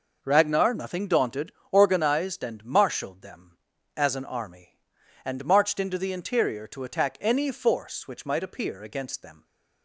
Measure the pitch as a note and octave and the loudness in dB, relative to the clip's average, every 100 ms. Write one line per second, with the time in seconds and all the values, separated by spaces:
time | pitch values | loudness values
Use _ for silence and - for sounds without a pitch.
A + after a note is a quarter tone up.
0 | _ _ C3+ D3 D#3 D3+ G#3 G#3+ A#2+ F3 | _ _ 4 4 6 4 2 0 -4 -6
1 | G3 D#3+ B2 C3+ E3 _ _ G3 G3 F3+ | 2 2 2 -2 -8 _ _ 6 6 4
2 | D3+ D3+ F#3 - A#2+ A2 A2+ E3 G3+ - | 2 0 -2 -6 -8 -8 2 4 4 0
3 | G#2 F#2 G2 E2+ F2+ _ _ _ _ - | -10 -12 -18 -18 -20 _ _ _ _ -2
4 | C#3+ C3 C3+ B2+ G2+ F2+ F2+ _ _ _ | 0 0 -6 -6 -6 -12 -20 _ _ _
5 | _ _ C3 C3 B2+ G3 G3+ - F#3+ F3+ | _ _ -8 -6 2 4 4 -4 -4 -2
6 | F#3+ F#3 F#3 B3 F3 G#2+ G#2+ - B2+ E3+ | -4 -6 -2 0 0 -4 -10 -10 -6 -2
7 | C#3 - G#3+ B3+ C#4+ - A#3+ D#3 - - | -2 0 0 0 -2 0 0 0 -4 -14
8 | - A#2+ C#3+ D3+ F#3 - G3 F#2+ A2 C3+ | -12 -10 -4 -2 -4 -6 -6 -6 -8 -6
9 | C3 - E2 D#2 _ _ _ _ | -6 -10 -12 -20 _ _ _ _